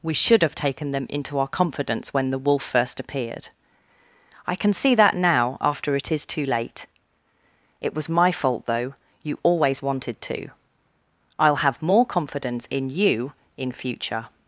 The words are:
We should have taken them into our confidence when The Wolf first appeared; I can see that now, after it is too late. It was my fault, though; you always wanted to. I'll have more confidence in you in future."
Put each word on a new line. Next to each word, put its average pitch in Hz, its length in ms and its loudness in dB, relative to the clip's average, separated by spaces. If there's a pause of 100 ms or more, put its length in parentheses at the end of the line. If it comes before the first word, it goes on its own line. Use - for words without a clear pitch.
We 160 120 -2
should - 260 4
have 156 140 2
taken 143 360 -2
them 139 180 -2
into 147 280 -4
our 135 100 2
confidence 139 640 -2
when 135 180 0
The 135 80 -2
Wolf 139 240 2
first - 400 -2
appeared; - 480 -6 (960)
I 180 80 -2
can 208 180 2
see 262 220 4
that 208 220 6
now, 143 440 2
after 143 360 0
it - 140 -4
is 151 140 0
too 147 200 -4
late. 120 420 -4 (920)
It - 140 -4
was 151 140 -2
my 170 220 4
fault, 131 340 -2
though; 120 300 -2 (300)
you 147 180 -4
always 156 400 2
wanted 135 380 -4
to. - 300 -6 (840)
I'll 147 300 4
have 135 160 0
more 208 240 4
confidence 135 600 -4
in 135 220 -4
you 143 440 0 (240)
in 127 160 -4
future." 117 540 -6 (220)